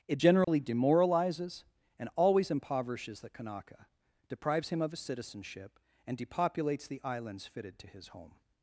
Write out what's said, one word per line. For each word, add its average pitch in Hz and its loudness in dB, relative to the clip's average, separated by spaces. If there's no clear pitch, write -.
It 147 -2
generally 170 6
demoralizes 170 2
and 117 -10
always 190 4
impoverishes 123 -4
the 113 -16
Kanaka, - -12
deprives 151 -2
him 165 -2
of 156 -2
his 165 -14
citizenship, 104 -12
and 120 -6
depopulates 147 -4
the - -12
islands 117 -8
fitted 101 -14
to - -18
his 95 -18
home. 82 -20